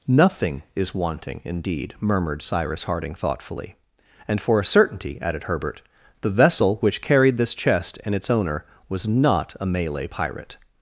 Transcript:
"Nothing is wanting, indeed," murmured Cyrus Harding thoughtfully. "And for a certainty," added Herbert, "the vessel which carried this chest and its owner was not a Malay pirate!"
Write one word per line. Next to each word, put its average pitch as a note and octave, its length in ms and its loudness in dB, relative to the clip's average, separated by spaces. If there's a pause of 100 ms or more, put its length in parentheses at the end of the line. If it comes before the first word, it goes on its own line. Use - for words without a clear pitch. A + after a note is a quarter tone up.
"Nothing B2 560 4 (100)
is F#2+ 220 -2
wanting, E2 480 -4
indeed," E2+ 560 -4
murmured F#2 420 0
Cyrus D#2+ 440 -2
Harding E2 280 -4
thoughtfully. - 640 -6 (520)
"And G#2+ 140 0
for A2 180 2
a F#2+ 60 -2
certainty," F2 560 2
added D#2 220 -4
Herbert, D2+ 400 -4 (380)
"the G#2+ 100 -2
vessel G#2+ 460 4
which - 260 0
carried C3 340 4
this A#2+ 160 -2
chest - 500 -2
and G#2 120 -2
its F#2+ 160 -4
owner E2+ 340 0 (220)
was F#2+ 180 -6
not A2 540 2
a G2 60 -2
Malay E2 420 -2
pirate!" - 520 -8 (240)